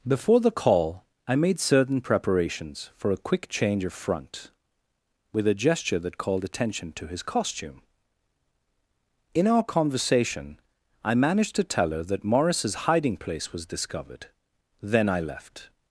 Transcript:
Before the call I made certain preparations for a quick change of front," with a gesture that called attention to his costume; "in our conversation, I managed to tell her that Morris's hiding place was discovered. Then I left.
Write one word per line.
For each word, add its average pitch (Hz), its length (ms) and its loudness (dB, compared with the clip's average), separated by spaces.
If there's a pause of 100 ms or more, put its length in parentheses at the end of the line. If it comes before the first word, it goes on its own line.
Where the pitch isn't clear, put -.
Before 208 320 4
the 226 120 4
call 90 520 2 (240)
I 123 80 2
made 170 240 2
certain 135 420 2
preparations 87 960 0
for - 160 -2
a 92 120 -4
quick - 260 -2
change 101 340 0
of 87 100 -4
front," - 560 -6 (800)
with 107 160 0
a 104 60 4
gesture 104 460 0
that 87 180 -6
called 95 260 -2
attention 98 500 -6
to - 120 -12
his 87 160 -10
costume; - 640 -6 (1500)
"in 170 100 4
our 226 180 4
conversation, 123 960 0 (440)
I 107 100 0
managed 165 440 2
to 208 60 0
tell 85 280 0
her 80 140 -4
that 98 180 -2
Morris's 123 680 0
hiding 151 280 2
place - 360 -8
was 82 140 -10
discovered. 65 640 -10 (500)
Then 107 260 2
I 92 140 2
left. - 480 -10 (220)